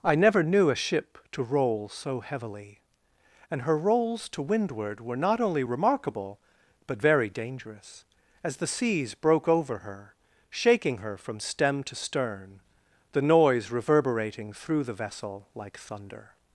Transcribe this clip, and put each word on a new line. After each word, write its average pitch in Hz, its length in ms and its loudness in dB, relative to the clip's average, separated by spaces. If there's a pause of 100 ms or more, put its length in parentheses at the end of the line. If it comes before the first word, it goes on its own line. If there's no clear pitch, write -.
I 165 120 4
never 190 260 6
knew 175 280 4
a 127 60 2
ship - 440 -4 (120)
to 139 120 -6
roll 117 440 0
so 131 340 -8
heavily, 104 600 -12 (680)
and 143 100 -4
her 156 160 2
rolls 226 520 0
to - 120 -8
windward 131 580 -2
were 117 160 -6
not 190 240 0
only 175 240 0
remarkable 123 800 -2 (480)
but 120 160 -4
very 143 300 4
dangerous, 110 720 -12 (400)
as 151 140 -4
the 175 80 -4
seas 170 480 -2
broke 160 340 4
over 151 300 2
her, 101 360 -14 (360)
shaking 202 480 2
her 101 180 -8
from 107 240 -10
stem 139 440 0
to - 120 -12
stern, 98 640 -6 (520)
the 139 100 2
noise 143 480 6
reverberating 117 840 0
through 151 320 -2
the 123 80 -6
vessel 101 600 -8
like 104 240 -12
thunder. 104 580 -14 (180)